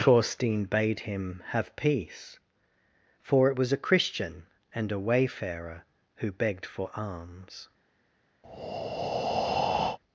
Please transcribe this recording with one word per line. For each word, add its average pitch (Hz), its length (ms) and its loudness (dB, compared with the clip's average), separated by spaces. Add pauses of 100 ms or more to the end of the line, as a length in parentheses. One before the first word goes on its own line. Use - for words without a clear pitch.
Thorstein 113 640 4
bade 110 360 0
him 95 480 -6
have - 260 -2
peace, - 640 -2 (800)
for 135 300 6
it 131 60 -2
was 127 180 2
a 135 100 -2
Christian 87 640 0 (280)
and 107 180 -2
a 101 80 -2
wayfarer 92 840 0 (320)
who 104 160 -2
begged 101 340 -2
for - 300 -6
alms. 90 720 -10 (2500)